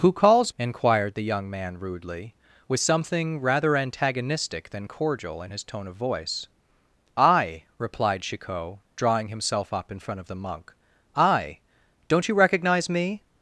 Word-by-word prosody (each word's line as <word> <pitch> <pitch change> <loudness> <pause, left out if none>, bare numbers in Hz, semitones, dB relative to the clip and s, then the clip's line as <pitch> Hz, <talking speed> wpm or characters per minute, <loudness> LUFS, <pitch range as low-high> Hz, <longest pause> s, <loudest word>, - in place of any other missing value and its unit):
"Who 180 +1 +7
calls?" 220 +5 +7
inquired 115 -4 +1
the 110 - -5
young 100 -3 -3
man 95 -2 -7
rudely, 90 +2 -10 0.3
with 130 -1 0
something 160 -1 +1
rather 145 +3 +3
antagonistic 135 +3 -2
than 100 -1 -10
cordial 145 - -4
in 90 +2 -13
his 100 +1 -7
tone 100 -3 -10
of 90 - -14
voice. 115 -8 -4 0.7
"I!" 80 -1 +5
replied - - -2
Chicot, 90 +1 -7 0.2
drawing 115 -3 +1
himself 105 -2 -2
up - - -5
in 100 -2 -11
front 105 -2 -8
of 95 - -15
the 95 - -10
monk; 95 0 -10 0.4
"I! - - +3 0.5
don't 170 +6 +3
you 220 - 0
recognize 180 -2 +5
me?" 180 +4 -2
115 Hz, 150 wpm, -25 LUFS, 95-160 Hz, 0.7 s, Who